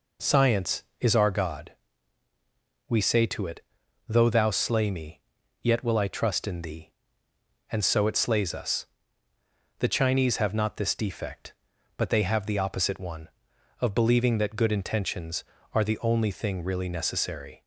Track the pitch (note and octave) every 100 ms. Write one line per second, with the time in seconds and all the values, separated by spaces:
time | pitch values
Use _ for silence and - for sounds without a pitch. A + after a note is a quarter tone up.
0 | _ _ - C#3+ C3+ G#2 F2+ - _ _
1 | A#2 A#2 G#2 G2 F2+ D2 - - _ _
2 | _ _ _ _ _ _ _ _ _ A#2
3 | - A#2+ A#2 - F2+ - _ _ _ _
4 | - A2+ A#2 A2 A2 - - A2+ G#2+ F2+
5 | D#2 - _ _ _ _ A#2 A#2 A#2+ A2+
6 | G2+ - A2 - G#2 F2 E2 D#2 - _
7 | _ _ _ _ _ _ _ A2 - A2
8 | G#2+ - - A2 G2 D#2 - - - _
9 | _ _ _ _ _ _ _ _ B2 -
10 | C3 C3 B2+ - G#2 G#2+ G#2+ - G2+ -
11 | G#2 - D2 - - _ _ _ _ -
12 | A2+ A2 F#2 A2 G2+ G2+ F#2+ F#2+ - F#2
13 | F#2 D#2+ D#2+ _ _ _ _ _ A#2 G2+
14 | A#2 A#2+ A#2+ A2+ G#2 G#2+ A2+ G#2 - A2
15 | G2 F#2+ E2 - - _ _ - G2+ A2
16 | A#2 A#2 A2 - G#2+ F#2+ E2+ F#2 F#2 F2
17 | - - - D#2 C#2 -